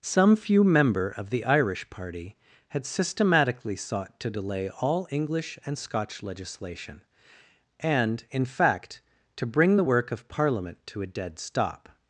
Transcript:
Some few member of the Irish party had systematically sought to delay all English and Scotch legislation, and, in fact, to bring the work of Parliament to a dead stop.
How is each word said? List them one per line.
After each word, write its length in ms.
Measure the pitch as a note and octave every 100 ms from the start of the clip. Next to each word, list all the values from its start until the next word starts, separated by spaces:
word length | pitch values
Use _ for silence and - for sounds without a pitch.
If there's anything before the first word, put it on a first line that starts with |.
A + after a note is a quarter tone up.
Some 320 | - F#3 G3
few 280 | G#3+ - G3+
member 460 | G3+ D#3 C#3 F#2+ F#2+
of 200 | - G2+
the 160 | A#2+
Irish 420 | A#2+ D3 A2 F#2 -
party 440 | - F2+ E2+ F2+ _ _ _ _
had 180 | C#3+ B2
systematically 880 | - F3+ - G3+ E3+ C3 - A2
sought 440 | G2 - G#2 F#2+ _
to 120 | A#2
delay 360 | G#2 G2 F#2+ F#2+ -
all 260 | C3 E3+ F#3
English 500 | C#3+ D3+ D#3+ D#3 - -
and 120 | C#3+
Scotch 460 | - A2+ G#2 -
legislation, 800 | G#2 F#2 F#2 - F#2 E2+ - D2+ _ _ _ - _ _ _ _
and, 420 | D#3+ C#3 A2+ A#2 -
in 140 | C3
fact, 560 | B2+ - E3 F#2 - - _ _ _
to 100 | -
bring 320 | A#2+ C3 F3 G3+
the 80 |
work 300 | D#3 B2 B2
of 160 | A2+ _
Parliament 500 | - D3+ A2+ F2+ D#2+ -
to 140 | G#2
a 40 | F#2+
dead 340 | G#2 F2+ E2
stop. 480 | - - G2+ - - _